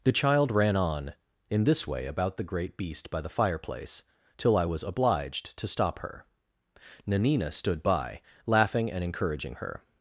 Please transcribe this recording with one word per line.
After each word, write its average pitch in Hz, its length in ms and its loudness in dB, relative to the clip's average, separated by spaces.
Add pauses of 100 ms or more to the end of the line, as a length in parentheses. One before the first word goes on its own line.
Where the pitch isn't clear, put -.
The 131 80 4
child 143 400 2
ran 104 240 4
on 76 380 0 (360)
in 107 160 4
this 151 200 4
way 65 220 -4
about 92 300 -2
the 110 60 -4
great 87 320 -4
beast 85 360 -8
by 82 100 -4
the 76 80 -8
fireplace, 80 760 -2 (340)
till 110 200 4
I 87 100 4
was 82 180 -2
obliged 90 760 -2
to - 100 -6
stop - 320 -2
her; - 280 -12 (800)
Nanina 101 440 2
stood 82 300 -2
by, 73 400 -2 (240)
laughing 110 460 2
and 90 120 -4
encouraging 80 520 -4
her. - 280 -12 (180)